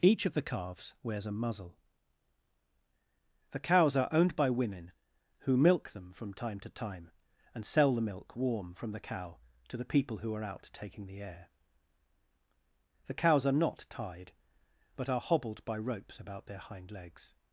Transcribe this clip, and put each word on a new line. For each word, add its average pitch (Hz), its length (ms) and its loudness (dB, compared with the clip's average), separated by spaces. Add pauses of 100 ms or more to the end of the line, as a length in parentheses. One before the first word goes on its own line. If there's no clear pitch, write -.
Each 208 220 6
of 175 80 0
the 135 80 0
calves 92 640 -8
wears 107 240 -4
a 107 40 -4
muzzle. 107 460 -4 (1700)
The 139 80 -4
cows 160 360 4
are 131 160 2
owned 165 240 4
by 139 140 4
women, 101 440 -2 (480)
who 131 140 2
milk 165 360 6
them 90 200 -12
from 101 220 -10
time 107 280 -6
to 113 80 -12
time 92 420 -8 (420)
and 110 100 -8
sell 143 300 4
the 117 80 2
milk 101 340 -6
warm 113 400 -2
from 110 200 -8
the 107 80 -8
cow 90 380 -8 (280)
to 123 100 -8
the 123 80 -6
people 139 320 2
who 110 160 -4
are 107 100 -4
out 98 280 -8
taking 104 340 -12
the 98 160 -12
air. 90 280 -14 (1600)
The - 60 -8
cows 147 320 4
are 135 80 4
not 151 360 2
tied, 92 420 -10 (640)
but 131 140 -4
are 127 120 0
hobbled 123 440 0
by 110 120 -4
ropes 110 420 -6
about 98 260 -10
their 98 140 -10
hind 92 320 -12
legs. 87 420 -14 (200)